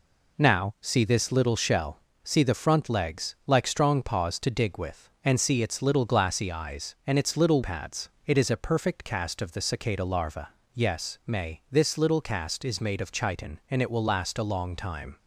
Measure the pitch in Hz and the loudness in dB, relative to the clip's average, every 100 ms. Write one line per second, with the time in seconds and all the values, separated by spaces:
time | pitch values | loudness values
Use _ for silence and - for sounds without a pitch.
0 | _ _ _ - 147 92 98 - - 127 | _ _ _ 4 6 6 0 -6 -2 2
1 | 107 117 - 127 123 113 - 101 76 - | 4 2 2 2 2 2 2 0 0 -10
2 | _ _ - 160 131 110 - 156 - 110 | _ _ 0 2 2 2 2 2 2 -2
3 | 82 78 - - - 131 - - 147 143 | -2 -6 -10 -10 2 2 2 2 2 2
4 | - 101 85 - 135 113 110 - 80 - | 0 0 0 -2 -2 0 -2 -2 -10 -10
5 | - _ 139 127 - 131 110 - 135 143 | -20 _ 0 2 2 0 0 -2 0 2
6 | 117 113 92 - 95 82 78 71 - - | 4 2 2 -2 -4 -6 -8 -10 -12 -10
7 | - 139 - 147 165 147 117 82 - - | 0 0 0 2 4 4 0 -6 -8 -10
8 | - _ - 139 123 113 - 165 185 - | -12 _ 0 2 2 0 0 0 0 -4
9 | - 101 87 - 92 98 - 117 - 95 | -6 -4 -4 -6 -6 -4 -4 -2 -2 -2
10 | 92 92 80 - 73 _ _ 120 113 82 | 0 0 -2 -6 -14 _ _ -2 -2 -2
11 | - - - 107 82 80 _ 139 151 - | -8 -10 -6 -4 -4 -10 _ 2 2 0
12 | 156 160 - 101 78 - 131 98 107 98 | 0 0 -2 -6 -4 -6 -6 -4 -2 -2
13 | 98 - 107 87 - 76 _ 131 120 117 | -4 -2 -4 -4 -10 -14 _ -2 0 0
14 | 110 98 85 - 104 95 90 90 98 78 | 0 0 -2 -4 -2 -2 -4 -6 -8 -8
15 | - 73 | -12 -16